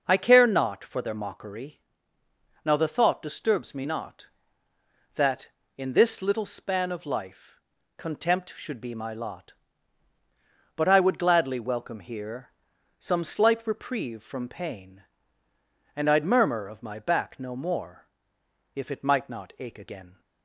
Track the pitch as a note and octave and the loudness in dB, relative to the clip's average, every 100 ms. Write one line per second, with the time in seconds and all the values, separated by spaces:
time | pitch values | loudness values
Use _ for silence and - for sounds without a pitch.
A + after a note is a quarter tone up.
0 | - G3 - B3 A#3+ F3+ A#2 G2 - B2+ | 2 0 8 8 8 4 0 -4 -6 -6
1 | A#2 G#2+ G#2 F#2 G#2+ G#2 C#3+ _ _ _ | -4 -4 -6 -8 -12 -12 -12 _ _ _
2 | _ _ _ _ _ _ D#3 D3+ D#3 - | _ _ _ _ _ _ 0 2 2 4
3 | A3 - D3+ - A3+ G3 A#2+ C#3 C#3 D#3 | 4 4 -6 -2 0 0 -2 -8 -6 -6
4 | - - - _ _ _ _ _ _ _ | -8 -18 -20 _ _ _ _ _ _ _
5 | _ - C#3 B2+ - _ _ - C3+ C3 | _ 0 0 0 -10 _ _ -8 0 4
6 | A3+ - F#3+ G#3 G3+ - - F#3 F3+ F3 | 4 4 -2 -2 -2 -4 -2 -2 -2 -4
7 | D3 A#2+ F#2+ - - _ _ _ _ - | -4 -4 -4 -16 -20 _ _ _ _ -10
8 | D#3+ D3+ E3+ F#3 - - - B2 B2 A2+ | -8 -4 0 0 -2 -12 -10 -8 -8 -8
9 | A2+ A2 A2+ F2+ - _ _ _ _ _ | -8 -6 -8 -10 -18 _ _ _ _ _
10 | _ _ _ _ _ _ _ - D#3+ G3 | _ _ _ _ _ _ _ -2 4 6
11 | F#3 E3+ F3 F3 C3+ B2+ A2 A#2+ - A2 | 4 2 4 4 2 -4 -2 -4 -4 -12
12 | F#2 A2 G#2 A#2+ - _ _ _ _ _ | -8 -8 -8 -10 -14 _ _ _ _ _
13 | - F3 E3+ - A3 A3+ - G#3+ - A#3+ | -2 0 2 4 4 2 -2 -6 -6 -6
14 | C3 A2 - C3 B2 - F3 G#2+ F#2+ G2 | -6 -8 -10 -8 -8 -6 -8 -8 -14 -20
15 | _ _ _ _ _ _ _ _ _ - | _ _ _ _ _ _ _ _ _ -2
16 | D3 D3+ D#3+ B3 F#3 A2+ G2 G#2+ A2+ G#2+ | 2 2 4 2 2 0 -8 -12 -12 -8
17 | - D#3+ G2+ - C3 B2+ E3 D3+ F2 F2 | -2 -2 -2 -10 -8 -6 -4 -4 -6 -16
18 | _ _ _ _ _ _ _ C#3 B2+ C#3 | _ _ _ _ _ _ _ -10 -8 -4
19 | C#3 C#3 - A#2 F#2 - B2+ - F#2+ G2 | 0 0 0 -12 -12 -10 -12 -10 -14 -14
20 | F2+ F#2+ _ _ | -14 _ _ _